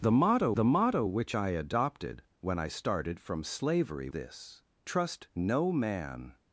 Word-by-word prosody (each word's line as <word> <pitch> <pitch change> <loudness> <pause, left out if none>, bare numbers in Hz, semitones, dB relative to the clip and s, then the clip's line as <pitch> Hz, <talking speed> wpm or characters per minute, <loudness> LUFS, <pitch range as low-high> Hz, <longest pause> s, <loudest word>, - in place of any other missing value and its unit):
The 110 - +4
motto 215 - +6
the 115 - +3
motto 145 - +5
which 110 +4 -1
I 100 -4 0
adopted 80 -4 -2 0.2
when 90 -1 -2
I 80 - -2
started 85 +3 -3
from 80 -5 -6
slavery 135 - -1
this" 70 - -11 0.2
Trust 175 -1 -2
no 120 - +2
man 80 - -3
105 Hz, 145 wpm, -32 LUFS, -, 0.2 s, motto